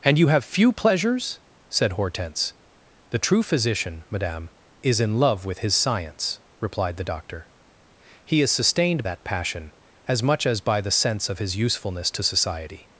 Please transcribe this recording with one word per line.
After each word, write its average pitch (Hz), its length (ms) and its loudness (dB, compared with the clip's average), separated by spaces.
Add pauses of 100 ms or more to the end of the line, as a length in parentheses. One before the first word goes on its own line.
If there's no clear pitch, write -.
"And 143 140 6
you 160 120 8
have 147 140 4
few 226 300 4
pleasures?" 196 640 0 (300)
said 107 240 0
Hortense. 90 600 -4 (580)
"The 120 80 -2
true 214 240 2
physician, 104 640 -2
madame, 85 400 -4 (320)
is 120 180 2
in 110 200 0
love 110 260 2
with 95 140 -6
his 104 160 -2
science," 92 640 -4 (200)
replied 92 380 -4
the 92 60 -6
doctor. 82 480 -10 (760)
"He 156 160 4
is 135 100 2
sustained 170 520 0
that 90 200 -6
passion 85 500 -6 (340)
as 120 140 0
much 147 240 2
as 117 140 2
by 107 220 0
the 98 100 -4
sense 110 380 0
of 95 80 -4
his 92 180 -4
usefulness 101 560 -2
to - 120 -6
society. 87 760 -4